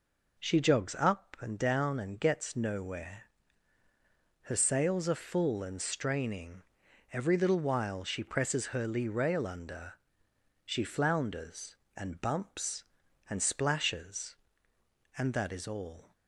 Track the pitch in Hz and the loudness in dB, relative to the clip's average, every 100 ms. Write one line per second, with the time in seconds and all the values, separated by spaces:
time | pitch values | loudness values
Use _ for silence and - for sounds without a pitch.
0 | _ _ _ _ - 160 147 131 92 - | _ _ _ _ 2 4 6 6 4 2
1 | 160 196 _ - 120 104 127 131 143 135 | 4 4 _ -12 -8 0 2 2 2 -2
2 | 98 98 156 147 - 123 110 101 92 90 | -4 0 2 2 -4 -2 0 -2 -4 -8
3 | 85 98 - _ _ _ _ _ _ _ | -8 -14 -18 _ _ _ _ _ _ _
4 | _ _ _ _ - 120 - 135 160 185 | _ _ _ _ -4 0 2 4 2 2
5 | 165 160 - 175 165 104 95 92 - - | 0 -2 0 2 2 0 -4 -6 -6 -4
6 | 135 139 123 98 85 90 - _ _ - | -2 0 0 -4 -8 -16 -20 _ _ -20
7 | _ 127 139 180 185 185 143 131 104 95 | _ -2 4 4 6 4 4 2 2 -2
8 | 92 - 110 - 127 131 - 127 113 117 | -4 -4 -2 0 2 0 -2 -2 0 0
9 | 117 107 143 175 104 87 85 87 85 - | 0 2 2 2 -2 -6 -10 -10 -12 -16
10 | _ _ _ _ _ _ - - 104 - | _ _ _ _ _ _ -6 -4 -2 2
11 | 147 165 120 87 82 - - - _ - | 2 4 0 -4 -10 -14 -16 -18 _ -8
12 | 95 85 113 160 196 - - - _ _ | -8 -4 -2 -2 -4 -8 -8 -8 _ _
13 | _ _ - 101 - - 139 151 - 82 | _ _ -6 -2 -2 0 0 2 0 -2
14 | 87 101 - - _ _ _ _ _ _ | -10 -12 -12 -16 _ _ _ _ _ _
15 | _ - 131 120 95 95 107 107 87 80 | _ -2 0 0 -2 -4 -6 -6 -8 -12
16 | - _ | -20 _